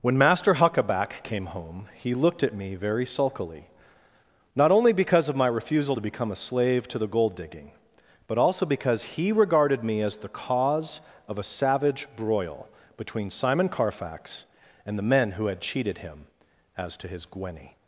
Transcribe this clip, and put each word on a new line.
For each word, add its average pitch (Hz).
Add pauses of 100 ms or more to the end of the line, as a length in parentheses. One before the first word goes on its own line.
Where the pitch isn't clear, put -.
When 127
Master 170
Huckaback 107
came 95
home, 87
he 123
looked 165
at 131
me 98
very 107
sulkily; 90 (880)
not 147
only 226
because 175
of 139
my 135
refusal 139
to 107
become 110
a 92
slave 123
to 120
the 107
gold 107
digging, 78 (560)
but 110
also 165
because 131
he 190
regarded 151
me 110
as 104
the -
cause 143 (260)
of 104
a 101
savage 135
broil 104 (260)
between 107
Simon 143
Carfax 98 (400)
and 104
the 104
men 123
who 104
had 95
cheated 107
him 76 (500)
as 90
to 90
his 87
Gwenny. 87 (120)